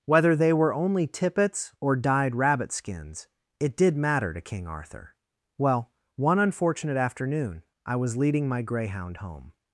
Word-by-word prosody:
Whether 165 +2 +6
they 160 +1 +4
were 160 -1 +4
only 180 +1 0
tippets 190 +6 -1
or 140 -1 +1
dyed 135 0 +1
rabbit 130 0 +1
skins, 80 -5 -8 0.3
it 145 -4 -2
did 180 +1 +4
matter 145 - 0
to 85 - -10
King 95 -1 -10
Arthur. 80 -2 -14 0.4
Well, 125 -4 +1 0.2
one 160 +8 +3
unfortunate 170 -7 0
afternoon, 130 - -3 0.2
I 120 - -3
was 125 -2 -2
leading 145 +2 +1
my 125 -2 -2
greyhound 100 -7 -6
home. 85 -9 -14
135 Hz, 155 wpm, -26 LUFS, 115-155 Hz, 0.4 s, Whether